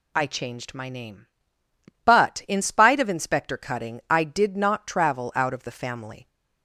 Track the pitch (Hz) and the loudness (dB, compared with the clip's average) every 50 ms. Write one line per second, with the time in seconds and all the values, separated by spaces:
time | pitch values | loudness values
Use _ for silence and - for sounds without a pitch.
0 | _ _ _ 156 151 139 - - 143 123 120 120 - - - 135 131 131 127 127 | _ _ _ -4 -4 -4 -6 -8 -8 -8 -10 -12 -14 -14 -14 -14 -12 -12 -12 -12
1 | 120 110 101 92 117 _ _ _ _ _ _ _ _ _ _ _ _ - _ _ | -14 -16 -18 -20 -20 _ _ _ _ _ _ _ _ _ _ _ _ -20 _ _
2 | _ - 233 220 143 - _ - - - 202 196 196 - - - 214 233 285 277 | _ 6 8 8 6 4 _ -12 -8 -4 -4 -2 -2 -2 4 6 6 6 6 4
3 | 269 202 185 160 - - 165 143 - - 139 - - - 127 117 113 113 113 120 | 0 -2 -2 -6 -4 -2 -2 -2 -2 -4 -10 -10 -6 -8 -6 -6 -6 -10 -12 -14
4 | _ _ 160 165 160 151 143 196 208 208 185 202 202 202 208 202 _ - - 185 | _ _ 0 0 0 0 0 0 0 0 0 -2 0 0 -2 -4 _ -6 -2 0
5 | 170 151 131 127 123 120 - 127 131 131 131 127 - 120 - - - 127 123 120 | 0 0 0 -2 -8 -4 -2 -2 -2 -2 -2 -8 -12 -14 -12 -10 -10 -8 -8 -10
6 | 110 107 113 - - _ _ _ _ _ _ _ | -12 -16 -16 -18 -20 _ _ _ _ _ _ _